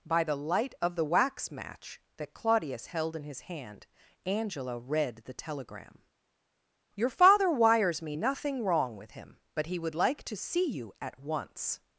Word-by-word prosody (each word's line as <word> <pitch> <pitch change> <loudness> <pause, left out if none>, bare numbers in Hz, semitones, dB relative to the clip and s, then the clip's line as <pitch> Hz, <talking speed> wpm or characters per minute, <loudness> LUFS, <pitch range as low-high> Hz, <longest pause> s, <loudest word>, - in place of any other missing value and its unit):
By 165 0 +3
the 155 -2 -1
light 170 - -1
of 175 0 0
the 165 -2 +1
wax 245 - +2
match - - -11 0.2
that - - -8
Claudius 220 - 0
held 160 -1 -3
in 160 - -6
his 145 -3 -9
hand, 135 - -11 0.4
Angela 180 - -3
read 130 -1 -1
the 130 - -10
telegram." 140 -3 -10 0.9
Your 230 +5 +1
father 375 +4 +8
wires 225 - +4
me 150 -2 -6
nothing 270 - -1
wrong 160 - +1
with 105 +2 -15
him, - - -16
but 155 - -2
he 180 +1 -4
would 165 -2 -4
like 250 - +1
to 215 - -6
see 350 - 0
you 115 - -7
at 130 0 -8
once. 150 +1 -4
165 Hz, 170 wpm, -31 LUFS, 145-225 Hz, 0.9 s, father